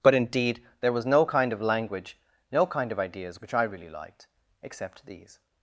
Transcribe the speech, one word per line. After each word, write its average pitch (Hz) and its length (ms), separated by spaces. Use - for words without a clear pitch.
But 135 120
indeed 120 500
there 123 140
was 117 120
no 147 220
kind 131 280
of 104 80
language, 110 600
no 165 140
kind 127 260
of 101 60
ideas 92 420
which 110 140
I 117 80
really 90 260
liked, 78 400
except - 440
these. 92 340